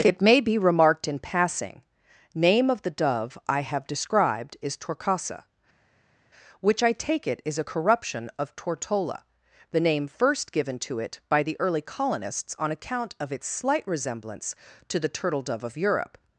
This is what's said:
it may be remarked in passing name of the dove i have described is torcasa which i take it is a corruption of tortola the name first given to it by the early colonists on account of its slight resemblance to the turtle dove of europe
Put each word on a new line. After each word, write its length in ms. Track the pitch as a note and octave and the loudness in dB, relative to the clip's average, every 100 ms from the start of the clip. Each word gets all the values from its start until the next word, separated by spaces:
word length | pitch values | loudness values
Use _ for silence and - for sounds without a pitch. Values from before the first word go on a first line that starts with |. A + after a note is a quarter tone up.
it 160 | G#3+ - | 2 4
may 200 | G3+ C4+ | 6 6
be 180 | A3+ A3 | 4 2
remarked 500 | F#3 E3+ D#3+ D#3 - | 4 6 6 6 -4
in 120 | C#3+ | -6
passing 640 | - F3 A#2+ - G2 - _ _ _ _ _ | -4 0 0 -2 -10 -12 _ _ _ _ _
name 380 | D#3+ E3+ G#3+ C4 | 2 4 6 4
of 100 | A#3+ | 0
the 80 | F3+ | -4
dove 480 | D3+ D3+ A#2+ A#2 - - | 0 2 2 -4 -6 -2
i 140 | C#3 | -2
have 240 | C3 C#3 | 0 -4
described 720 | - D3 - G#3+ D#3 A2 A#2+ - | -4 -8 0 2 2 0 -8 -8
is 160 | C#3 | -8
torcasa 680 | - - D#3 - F#3 - E2 _ _ _ _ _ _ _ _ _ - - _ | -6 -8 -4 -2 -2 -4 -12 _ _ _ _ _ _ _ _ _ -20 -20 _
which 240 | G3 A3 | 0 4
i 80 | A#3 | 2
take 340 | A3+ - D#4+ - | 0 -2 -2 -2
it 160 | A#2+ | -4
is 140 | D#3 D3+ | -4 -4
a 60 | |
corruption 640 | D3 E3 E3+ A#3 - A#2+ A#2 - | -4 -2 2 2 0 -8 -10 -8
of 160 | D3 - | -8 -6
tortola 680 | - D#3+ - G#3 D#3+ - _ _ _ _ _ | -6 -6 -2 -2 -2 -8 _ _ _ _ _
the 100 | E3 | 2
name 260 | E3 D3+ C#3+ | 2 2 -2
first 460 | _ C4 C#4+ - | _ 0 0 -2
given 260 | D#3 C#3 B2+ | -2 -2 -6
to 180 | - A#2 | -6 -4
it 220 | A2+ - _ | -6 -10 _
by 120 | D3+ | 0
the 140 | D3+ - | 2 -2
early 220 | F#3 D#3+ | 0 -2
colonists 720 | - - C4+ C#3 G2+ - - - | -4 -4 -2 -2 -4 -8 -10 -6
on 120 | D#3 | -4
account 440 | D#3 - B3 A#3 - | -4 -6 -6 -6 -8
of 140 | C#3 | -8
its 140 | C#3 - | -8 -8
slight 400 | - B3+ D4+ - | -6 -2 -2 -2
resemblance 680 | D#3+ B2+ A2+ A2 G#2 - - - - _ | -4 -4 -8 -10 -10 -10 -12 -20 -20 _
to 120 | F3+ | -2
the 80 | D#3 | -2
turtle 320 | - F3+ D3 | -2 -4 -2
dove 240 | C3 A#2 | -4 -6
of 140 | A#2+ D3+ | -6 -4
europe 400 | G3+ D3+ - - _ | 0 0 -4 -12 _